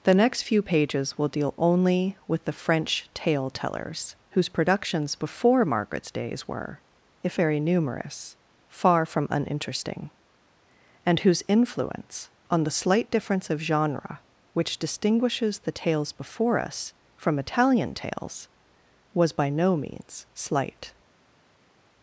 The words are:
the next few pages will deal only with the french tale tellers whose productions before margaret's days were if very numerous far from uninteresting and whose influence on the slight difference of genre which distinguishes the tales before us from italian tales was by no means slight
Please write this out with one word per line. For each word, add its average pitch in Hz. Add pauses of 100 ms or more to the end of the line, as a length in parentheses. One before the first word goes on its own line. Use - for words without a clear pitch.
the 190
next 214
few 208
pages 147
will 147
deal 147
only 180 (100)
with -
the 160
french -
tale 139
tellers - (160)
whose 180
productions 165
before 240
margaret's 107
days -
were - (420)
if -
very 156
numerous 156 (320)
far 170
from 147
uninteresting 147 (960)
and 170
whose 175
influence - (180)
on 165
the 151
slight -
difference 196
of 156
genre 151 (340)
which -
distinguishes 220
the -
tales 151
before -
us - (200)
from 151
italian 240
tales - (640)
was 170
by 143
no 170
means -
slight - (1080)